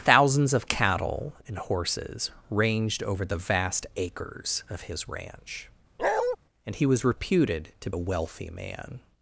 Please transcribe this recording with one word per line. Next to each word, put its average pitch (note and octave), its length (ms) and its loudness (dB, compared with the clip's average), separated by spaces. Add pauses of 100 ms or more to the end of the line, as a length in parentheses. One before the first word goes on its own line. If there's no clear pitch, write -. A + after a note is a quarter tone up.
Thousands C#3 520 8
of A#2 120 0
cattle - 680 0 (120)
and G2 120 -8
horses - 720 -4 (180)
ranged A2 540 2
over G2 200 -2
the F#2+ 140 -2
vast F#2 480 0 (100)
acres - 720 -6
of - 140 -8
his - 260 -8
ranch, - 640 -12 (960)
and G#2+ 120 -8
he D3 100 2
was C3 180 4
reputed B2 760 2
to B2 100 -6
a E2+ 80 -4
wealthy F2 520 -4
man. F#2+ 520 -10 (200)